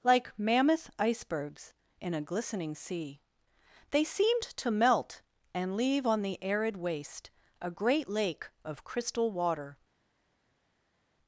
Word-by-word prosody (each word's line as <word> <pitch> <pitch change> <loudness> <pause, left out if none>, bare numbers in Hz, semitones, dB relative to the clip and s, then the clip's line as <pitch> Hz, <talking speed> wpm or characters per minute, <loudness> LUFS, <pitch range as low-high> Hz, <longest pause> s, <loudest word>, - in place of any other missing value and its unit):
Like 250 0 +5
mammoth 260 +10 +4
icebergs 175 -10 -2 0.2
in 175 -3 -3
a 150 - -3
glistening 180 -2 -4
sea, 150 -3 -7 0.7
they 290 +1 +5
seemed 435 +9 +3
to 255 - -3
melt 235 +3 +4 0.3
and 185 +2 -2
leave 265 +2 +2
on 220 -2 +3
the 195 -2 -4
arid 205 +2 0
waste 165 -5 -5 0.3
a 175 - -4
great 240 - +1
lake 200 -5 -2
of 155 -2 -10
crystal 235 -2 -1
water. 160 -6 -2
210 Hz, 120 wpm, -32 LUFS, 170-240 Hz, 0.7 s, Like